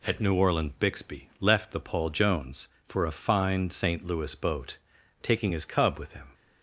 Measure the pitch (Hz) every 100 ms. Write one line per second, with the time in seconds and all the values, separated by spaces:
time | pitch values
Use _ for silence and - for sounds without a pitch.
0 | - - 101 92 95 82 78 - 101 -
1 | - 71 - _ 98 104 - 80 - 87
2 | 80 78 104 85 65 65 - _ _ 95
3 | 82 - - 104 95 95 92 - 90 85
4 | 90 82 76 - 87 76 67 - _ _
5 | _ _ - 113 101 85 - - 120 76
6 | 71 - - _ _ _